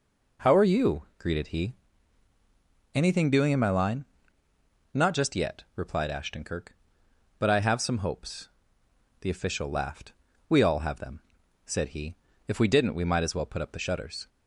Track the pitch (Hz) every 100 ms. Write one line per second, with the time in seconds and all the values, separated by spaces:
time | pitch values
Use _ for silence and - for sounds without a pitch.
0 | _ _ _ _ 127 170 208 202 240 73
1 | - _ 87 78 73 80 95 - _ _
2 | _ _ _ _ _ _ _ _ _ 135
3 | 175 180 151 135 147 139 107 92 95 127
4 | - _ _ _ _ _ _ _ _ 131
5 | 175 156 139 95 78 - - - 87 82
6 | 76 71 - 82 76 87 - _ _ _
7 | _ _ _ _ 107 104 110 117 - 120
8 | 95 65 - - - _ _ _ _ _
9 | _ _ 95 87 92 - 71 76 69 -
10 | - _ _ _ _ 156 98 76 78 71
11 | 67 71 _ _ _ _ - - 76 78
12 | 76 - _ _ - 104 110 139 117 85
13 | 87 85 82 85 71 - 73 - - 92
14 | 76 - - _